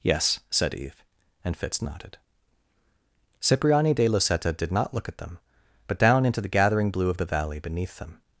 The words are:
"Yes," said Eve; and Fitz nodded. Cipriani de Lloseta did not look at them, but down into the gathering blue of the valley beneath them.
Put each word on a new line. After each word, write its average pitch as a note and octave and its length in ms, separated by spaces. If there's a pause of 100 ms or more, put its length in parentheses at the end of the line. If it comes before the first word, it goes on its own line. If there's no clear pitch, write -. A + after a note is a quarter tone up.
"Yes," D#2+ 360 (100)
said - 240
Eve; - 300 (400)
and E2+ 120
Fitz - 260
nodded. - 360 (1200)
Cipriani D3+ 520
de A#2+ 140
Lloseta F2 460
did D#2+ 180
not G2+ 220
look A#2 140
at - 100
them, - 220 (480)
but - 120
down B2+ 260
into A#2 160
the G2 60
gathering G#2 440
blue F#2 180
of F2+ 80
the F2+ 80
valley D2+ 340
beneath E2+ 380
them. E2 240 (180)